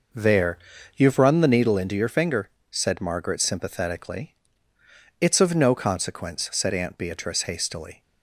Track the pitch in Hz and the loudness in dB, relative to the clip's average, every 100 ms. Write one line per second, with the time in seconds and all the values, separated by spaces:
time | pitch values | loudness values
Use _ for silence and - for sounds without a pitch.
0 | _ 113 107 104 87 85 - - - - | _ 0 4 4 2 -4 -16 -20 -20 2
1 | 135 127 135 165 156 120 117 101 92 98 | 4 6 4 6 4 4 4 0 -2 -2
2 | 117 - 170 123 95 _ _ - - 90 | -2 -2 -2 -4 -6 _ _ -6 -4 -4
3 | 90 85 90 82 - 90 95 - 87 87 | -4 -6 -6 -4 -4 -4 -8 -6 -6 -6
4 | - 90 160 _ _ _ _ _ _ - | -10 -12 -12 _ _ _ _ _ _ -20
5 | _ _ 170 - 185 170 127 127 110 90 | _ _ 0 2 2 4 4 2 -2 -2
6 | - - 87 80 - - 98 92 90 - | -6 -8 -10 -8 -6 -4 -2 -2 -6 -6
7 | 87 82 87 85 - 82 - 85 80 - | -8 -8 -6 -6 -6 -6 -8 -8 -14 -18
8 | _ _ | _ _